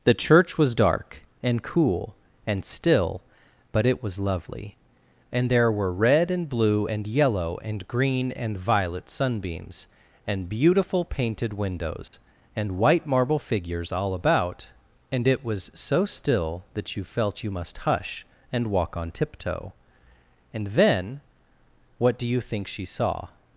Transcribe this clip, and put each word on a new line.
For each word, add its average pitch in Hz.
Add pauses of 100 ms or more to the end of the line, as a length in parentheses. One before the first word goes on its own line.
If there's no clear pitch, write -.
The 120
church -
was 139
dark, - (200)
and 120
cool, 107 (320)
and 98
still, 92 (520)
but 107
it 123
was 95
lovely; 98 (520)
and 123
there 120
were 104
red 135
and 175
blue 107
and 107
yellow 107
and 107
green 127
and 110
violet 92
sunbeams, 92 (400)
and 95
beautiful 175
painted 113
windows, 90 (360)
and 101
white 151
marble 135
figures 85
all 95
about, 92 (440)
and 123
it 131
was 107
so 170
still 90
that -
you 98
felt 104
you 107
must 87
hush - (280)
and 120
walk 92
on 82
tiptoe. - (800)
And 107
then, 123 (760)
what 120
do 120
you 123
think 107
she -
saw?' 92 (260)